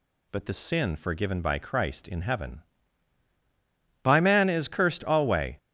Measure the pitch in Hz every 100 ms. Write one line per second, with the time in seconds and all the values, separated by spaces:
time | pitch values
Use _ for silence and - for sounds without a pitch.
0 | _ _ _ 101 - 101 - 165 120 76
1 | 92 82 95 92 80 73 - 131 80 -
2 | - 85 90 123 67 65 _ _ _ _
3 | _ _ _ _ _ _ _ _ _ _
4 | 131 151 185 202 190 165 135 - 180 -
5 | - 156 139 87 67 71 _